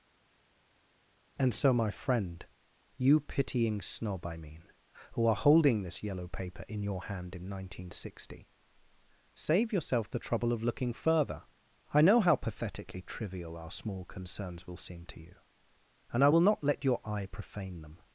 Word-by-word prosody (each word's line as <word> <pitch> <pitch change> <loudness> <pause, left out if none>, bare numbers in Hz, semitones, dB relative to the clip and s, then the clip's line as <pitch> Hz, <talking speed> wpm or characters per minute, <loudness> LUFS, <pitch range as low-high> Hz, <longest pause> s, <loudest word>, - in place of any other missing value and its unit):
And 130 -4 +3
so, 135 +5 +6
my 115 -4 +1
friend 105 -12 -2 0.5
(you 140 +4 +5
pitying 120 -7 -1
snob, 100 -5 -2
I 80 -1 -6
mean, 80 +1 -15 0.4
who 115 -1 +1
are 110 - +4
holding 145 -8 +5
this 85 -2 -2
yellow 95 -4 -5
paper 90 0 -8
in 105 -1 -5
your 95 -3 -4
hand 90 -2 -7
in 90 +1 -9
nineteen 95 -2 -9
sixty,) - - -4 0.8
save 215 +9 +2
yourself 125 - +1
the 120 - -4
trouble 120 0 0
of 115 -1 -3
looking 120 +1 -1
further; 160 +3 +1 0.5
I 150 - +6
know 205 +9 +8
how 175 -7 +5
pathetically 90 -5 -6
trivial 90 -5 -7
our 80 +1 -10
small 95 -4 +1
concerns 90 -1 -4
will 90 - -9
seem 85 -1 -4
to - - -12
you, 90 +4 -18 0.7
and 120 +4 +3
I 145 - +9
will 165 +3 +6
not 195 -4 +3
let 145 0 +1
your 130 -3 +2
eye 105 -2 -4
profane 95 -3 -9
them. 80 +2 -16
105 Hz, 160 wpm, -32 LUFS, 90-130 Hz, 0.8 s, I